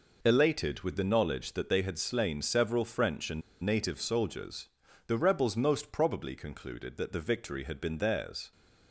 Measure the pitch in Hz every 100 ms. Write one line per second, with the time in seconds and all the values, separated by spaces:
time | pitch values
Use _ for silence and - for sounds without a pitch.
0 | _ _ 117 123 160 - 76 67 92 78
1 | 95 113 90 67 - 92 - 95 95 78
2 | - 123 98 73 - 120 110 120 113 -
3 | 113 73 - 80 - _ 95 110 92 76
4 | - 117 101 - 50 - - _ _ -
5 | - 117 175 175 123 104 139 147 - -
6 | 160 92 67 65 76 69 67 58 62 69
7 | 90 85 78 - - 69 65 73 85 80
8 | 107 87 50 50 - _ _ _ _